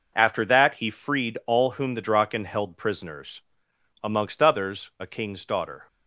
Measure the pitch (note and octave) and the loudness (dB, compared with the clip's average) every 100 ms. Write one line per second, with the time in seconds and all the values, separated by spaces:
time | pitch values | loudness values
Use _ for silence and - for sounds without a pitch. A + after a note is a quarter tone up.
0 | _ - A2+ - G#2+ B2+ D3 - A2+ - | _ 2 2 2 4 6 6 2 -8 -6
1 | - C#3+ A#2 A2+ - A#2 B2+ B2 C3+ A#2 | -4 -4 -4 -8 0 2 2 -2 -6 -4
2 | G#2+ G#2+ G#2 A2+ F#2+ A2 G2+ E2+ A2 F#2+ | 2 2 2 -2 -4 -4 -4 -4 -6 -4
3 | F2 D2 C2+ - _ _ _ _ _ _ | -10 -14 -16 -20 _ _ _ _ _ _
4 | G#2+ G#2+ G#2 - D#3+ C3 F#2+ G2+ - _ | -4 -2 -2 4 4 4 -4 -8 -14 _
5 | F#2+ - G#2+ F#2+ - G2+ D#2+ C2+ - _ | -14 -8 -8 -8 -6 -4 -4 -12 -20 _